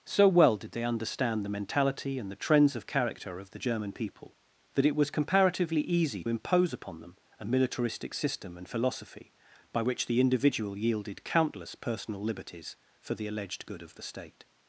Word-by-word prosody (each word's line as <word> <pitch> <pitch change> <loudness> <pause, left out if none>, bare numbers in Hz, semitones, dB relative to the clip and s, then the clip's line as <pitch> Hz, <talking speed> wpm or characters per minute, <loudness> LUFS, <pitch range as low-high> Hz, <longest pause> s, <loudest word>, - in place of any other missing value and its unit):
So 200 0 +6
well 175 - +7
did - - -12
they 115 - -4
understand 115 -1 -1
the - - -5
mentality 135 +7 -1
and 100 -6 -6
the - - -9
trends 145 +5 +5
of 115 - -8
character 90 0 -2
of 95 0 -14
the - - -12
German 110 -5 -2
people - - -8 0.4
that 135 - +3
it 150 -1 +4
was 145 -1 +2
comparatively 175 0 +3
easy 170 -1 0
impose 180 +10 +2
upon 85 -4 -10
them 90 +2 -16 0.2
a 105 - -9
militaristic 125 -1 0
system 90 -1 -3
and 90 +1 -12
philosophy 125 +1 -4 0.4
by 115 - 0
which 125 +1 0
the 120 +1 +1
individual 130 -6 +2
yielded 105 -2 -2
countless 160 -2 0
personal 110 -4 -5
liberties 100 -6 -6 0.2
for - - -4
the 105 - -6
alleged 105 -2 -6
good - - -11
of - - -15
the - - -18
state. - - -11
120 Hz, 180 wpm, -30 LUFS, 105-145 Hz, 0.4 s, well